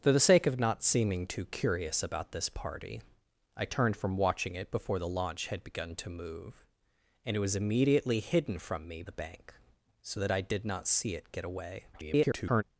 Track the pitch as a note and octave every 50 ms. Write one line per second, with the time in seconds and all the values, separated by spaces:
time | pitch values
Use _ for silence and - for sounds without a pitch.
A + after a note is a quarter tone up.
0 | - C#3+ C3+ C#3 - - F#3 F3 - D3 B2+ B2 A#2+ A2+ G#2+ - - - - B2
1 | A2+ G#2 F#2+ F2+ F2+ F#2 - - G2+ - - - - A#2+ F2+ F2 F2 D#2 - -
2 | - E2 - D#2 - _ - E2+ - - - - - - D2 - - - - A2+
3 | - - - _ _ _ _ _ _ _ _ - G#2+ - - - B2 A2+ G#2 -
4 | - G2 F#2+ F#2+ G2 F#2 F2+ - - F#2+ F2+ F2+ G2 - - G#2+ - - G2+ F#2
5 | E2+ F2+ F2+ F#2 F2+ F2 D#2+ - - - G#2 F2+ - - - - E2 E2+ E2+ -
6 | - - F2 F2 F2 E2 D#2+ E2+ E2+ - - - - _ _ _ _ _ _ _
7 | _ _ _ _ _ A#2 G#2+ G#2+ G2+ G2 G2 G2 G#2 G#2 A2 B2 C3+ C#3 C#3 C#3+
8 | - B2+ A#2 A2+ - - - E3+ D3 - F#2+ E2 - - F#2 D#2+ D#2+ E2+ E2+ E2
9 | E2+ - - - D#2+ E2 E2+ - - - - - - _ _ _ _ _ _ _
10 | _ - - G#2 G2 G2 F#2+ F#2+ F#2+ - G#2+ G2 A2+ G#2+ F#2+ F2+ - - - -
11 | - A2 F2 D2+ - - - F2+ F2 F2+ F#2 F2+ F2+ F2 F#2+ G#2 - - - -
12 | D#2 D#2 - C#3+ D3+ C#3+ A#2+ - - - A#2+ A2 G#2 _ _